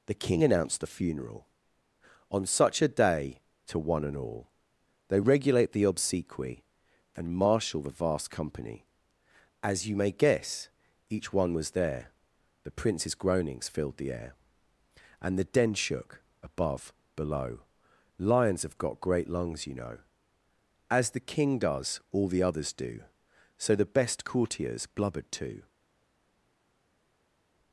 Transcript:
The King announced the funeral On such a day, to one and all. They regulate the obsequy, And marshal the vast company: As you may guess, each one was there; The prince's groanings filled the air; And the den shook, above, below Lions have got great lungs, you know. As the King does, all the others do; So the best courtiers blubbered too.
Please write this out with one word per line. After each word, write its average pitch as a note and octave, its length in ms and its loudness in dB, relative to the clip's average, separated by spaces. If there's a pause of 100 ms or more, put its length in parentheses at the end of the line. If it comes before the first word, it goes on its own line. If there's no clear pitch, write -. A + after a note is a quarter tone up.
The G#2 60 -4
King F#2+ 300 2
announced F2+ 380 2
the D#2 60 -4
funeral C2+ 600 -6 (840)
On G2 160 0
such - 340 2
a D#3 80 4
day, D#2+ 520 2 (260)
to - 120 -4
one D#2 260 0
and C#2+ 120 -4
all. A1+ 340 -10 (580)
They G2 120 4
regulate B2+ 540 4
the G#2 120 4
obsequy, E2 800 -2 (520)
And E2+ 200 -4
marshal G2+ 460 2
the C#2+ 80 -8
vast D#2 400 -2
company: A#1+ 560 -8 (760)
As G2 240 -2
you G#2+ 100 -2
may G2+ 160 2
guess, - 560 2 (400)
each G#2+ 240 -6
one F#2 220 2
was D#2 160 -2
there; D2+ 420 -2 (520)
The C#3 60 -10
prince's F2 440 -2
groanings F2+ 560 -2
filled C#2+ 260 -4
the C2+ 160 -6
air; A#1+ 220 -12 (880)
And F#2 160 0
the F#2 100 0
den A#2 240 4
shook, - 500 -6 (200)
above, D2 500 -4 (240)
below C#2 460 -6 (560)
Lions G#2+ 460 2
have - 120 -12
got - 240 -4
great F2+ 300 0
lungs, E2+ 360 -4
you C#2 80 -10
know. A#1+ 260 -12 (920)
As B2 200 4
the B2 100 -6
King C#3 400 0
does, C#2 400 -2 (100)
all G2 160 2
the F#2 160 2
others D#2 300 0
do; A1+ 320 -8 (520)
So G#2+ 200 2
the G2+ 160 0
best - 320 0
courtiers C#2+ 600 -2
blubbered F#2+ 440 -6
too. A1 320 -8 (2000)